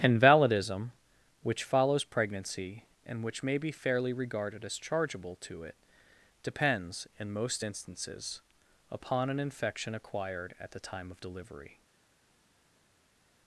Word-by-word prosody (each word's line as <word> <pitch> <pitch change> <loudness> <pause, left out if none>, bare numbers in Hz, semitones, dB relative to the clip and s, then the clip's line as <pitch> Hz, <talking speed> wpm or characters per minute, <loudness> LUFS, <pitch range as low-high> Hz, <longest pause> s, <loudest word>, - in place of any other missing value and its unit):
Invalidism 120 -5 +8 0.5
which 115 - -1
follows 135 +1 +4
pregnancy 100 -1 -3 0.2
and 120 -1 -7
which 115 +3 -5
may 135 +1 +2
be 160 +1 -3
fairly 125 -3 0
regarded 110 -5 -5
as 100 - -4
chargeable 140 - -3
to - - -11
it - - -12 0.7
depends, 115 - 0
in 105 -1 -7
most 110 +1 -1
instances, 95 -4 -7 0.5
upon 130 0 -1
an 135 +1 -1
infection 135 -5 -3
acquired 95 -4 -7
at - - -12
the - - -12
time 90 -1 -10
of 90 - -17
delivery. 90 -1 -13
115 Hz, 120 wpm, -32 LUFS, 95-130 Hz, 0.7 s, Invalidism